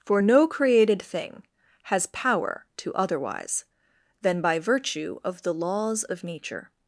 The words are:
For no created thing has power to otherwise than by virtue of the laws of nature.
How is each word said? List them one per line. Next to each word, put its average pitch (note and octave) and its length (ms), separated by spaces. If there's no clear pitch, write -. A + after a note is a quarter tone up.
For G3+ 160
no B3 280
created A3+ 540
thing - 420
has F#3+ 240
power - 580
to - 160
otherwise C3+ 720
than F3+ 200
by E3 180
virtue D#3+ 640
of F3+ 200
the F3 100
laws G#3 520
of F3+ 180
nature. D#3+ 480